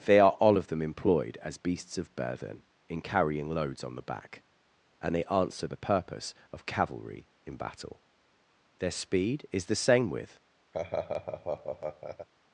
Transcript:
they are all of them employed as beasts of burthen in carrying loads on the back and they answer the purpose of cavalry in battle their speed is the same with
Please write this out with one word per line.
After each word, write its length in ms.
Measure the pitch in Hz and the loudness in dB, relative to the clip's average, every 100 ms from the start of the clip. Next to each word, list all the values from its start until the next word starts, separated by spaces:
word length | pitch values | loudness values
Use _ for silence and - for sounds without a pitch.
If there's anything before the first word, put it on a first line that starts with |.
they 140 | - 101 | 8 8
are 120 | 98 - | 8 8
all 180 | 110 98 | 4 4
of 120 | 82 | 0
them 140 | 80 | -4
employed 560 | 78 78 98 82 58 - | -4 0 4 4 2 -8
as 160 | 78 71 | -12 -6
beasts 420 | 90 87 - - | -4 -4 -6 -8
of 160 | 85 | -8
burthen 480 | - 62 64 50 57 _ _ _ | -6 -6 -6 -10 -12 _ _ _
in 140 | 82 | -8
carrying 460 | - 101 78 76 73 | 0 2 2 0 -2
loads 360 | 82 73 65 | -2 -2 -4
on 120 | 62 62 | -10 -10
the 60 | |
back 420 | 64 57 - - _ _ _ _ _ _ | -10 -10 -10 -20 _ _ _ _ _ _
and 140 | 82 85 | -2 -2
they 80 | |
answer 420 | - 95 92 - 78 | 2 0 0 -2 -8
the 220 | - - | -6 0
purpose 480 | 98 - 55 - - - | 0 0 -12 -12 -16 -18
of 140 | - - | -14 -6
cavalry 640 | 107 78 60 53 50 - _ - | -2 -2 -2 -10 -14 -16 _ -16
in 100 | 64 | -10
battle 480 | 58 - - - _ _ _ _ _ _ _ _ | -10 -10 -16 -16 _ _ _ _ _ _ _ _
their 140 | 90 | -4
speed 560 | - - 95 101 143 - | -4 0 0 2 -2 -4
is 140 | 98 - | -6 -2
the 160 | 107 | 0
same 300 | - 123 113 | 6 6 4
with 280 | 62 - - _ _ _ 82 85 82 - 80 - - - 73 73 69 76 - - - - _ _ | -2 -8 -18 _ _ _ -6 -2 -4 -4 -6 -6 -8 -6 -6 -6 -8 -8 -10 -14 -12 -16 _ _